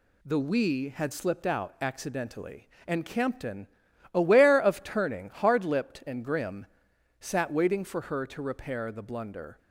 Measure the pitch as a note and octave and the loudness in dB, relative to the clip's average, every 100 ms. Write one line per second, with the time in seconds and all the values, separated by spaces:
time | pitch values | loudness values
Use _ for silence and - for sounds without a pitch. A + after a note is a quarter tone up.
0 | _ _ C3+ D3+ C#3 A3+ G#3 C3 C#3 C3+ | _ _ 0 0 4 4 4 2 -2 -2
1 | D3+ - F3+ E3 F#3 C3+ F#2 - C3+ - | -4 0 -2 0 0 -2 -2 -4 -4 -4
2 | D#3 C3 A#2 - F2 C#2 _ _ - E3+ | -8 -6 -8 -10 -12 -14 _ _ -4 -4
3 | - A#3 B3+ B3 A#2+ G2 G2 _ _ _ | -2 -2 -2 -2 -8 -8 -14 _ _ _
4 | - F3+ E3+ A#3 C#4+ C#4 G3+ - - A3 | -4 0 6 8 10 8 4 0 -6 -2
5 | F3+ G2 G2 - G3+ A#3+ F3+ C#3+ B2 - | -2 -4 -10 0 2 2 2 0 -2 -12
6 | - B2 A#2+ D#3 G#2+ G2+ G#2 _ _ _ | -10 -8 -4 -4 -4 -8 -16 _ _ _
7 | _ _ - F#3 E3 D3 F3+ G3 F3+ E3+ | _ _ -4 -2 0 2 2 0 -4 -8
8 | - C#3+ C3+ - C#3 B2 - B2 A2+ G#2+ | -4 -6 -6 -6 -8 -8 -6 -6 -6 -8
9 | G#2 A#2 A2 F#2+ D#2 - _ | -10 -8 -8 -10 -12 -16 _